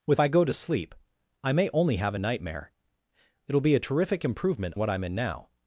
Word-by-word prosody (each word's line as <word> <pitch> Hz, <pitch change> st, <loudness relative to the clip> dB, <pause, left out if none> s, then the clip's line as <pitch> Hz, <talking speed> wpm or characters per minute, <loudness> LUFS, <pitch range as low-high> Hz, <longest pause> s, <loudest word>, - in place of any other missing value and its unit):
With 145 Hz, 0 st, +5 dB
I 145 Hz, -, +6 dB
go 175 Hz, +4 st, +5 dB
to -, -, 0 dB
sleep, -, -, +1 dB, 0.5 s
I 135 Hz, -1 st, 0 dB
may 185 Hz, +7 st, +3 dB
only 155 Hz, -5 st, +2 dB
have 100 Hz, +2 st, -2 dB
a 100 Hz, -, -4 dB
nightmare. 95 Hz, -8 st, -5 dB, 0.7 s
It'll 140 Hz, 0 st, +2 dB
be 150 Hz, +1 st, +4 dB
a 135 Hz, -, +4 dB
terrific 175 Hz, -, -1 dB
improvement 150 Hz, -, -2 dB
what 110 Hz, 0 st, -1 dB
I'm 95 Hz, -2 st, -2 dB
in 90 Hz, +1 st, -6 dB
now!" -, -, -5 dB
135 Hz, 210 wpm, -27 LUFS, 100-160 Hz, 0.7 s, I